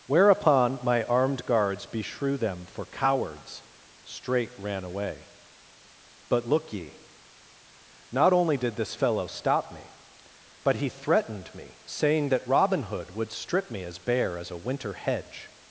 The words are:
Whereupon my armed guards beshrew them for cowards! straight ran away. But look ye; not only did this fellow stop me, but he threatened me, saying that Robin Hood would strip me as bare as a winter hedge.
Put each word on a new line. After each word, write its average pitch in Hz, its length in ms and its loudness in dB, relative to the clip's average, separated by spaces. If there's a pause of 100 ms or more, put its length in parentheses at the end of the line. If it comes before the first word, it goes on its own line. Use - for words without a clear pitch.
Whereupon 139 760 6
my 120 200 2
armed 127 420 2
guards 104 400 2
beshrew 139 520 -4
them 92 280 -2
for - 200 -10
cowards! 123 760 -2 (400)
straight 123 540 -2
ran 98 260 -4
away. 90 440 -6 (1000)
But 120 200 0
look 156 260 0
ye; 85 240 -10 (1120)
not 147 220 4
only 170 240 2
did 120 180 -2
this 110 200 -4
fellow 107 320 0
stop - 440 -2
me, - 120 -14 (800)
but 135 140 2
he 135 120 -2
threatened 117 640 -2
me, 76 320 -16
saying 147 440 2
that 127 180 2
Robin 165 360 4
Hood 92 280 -6
would 107 200 -4
strip - 380 -2
me 101 140 -6
as 87 160 -8
bare 117 380 0
as 87 140 -8
a 87 60 -6
winter 107 360 -4
hedge. - 580 -6 (180)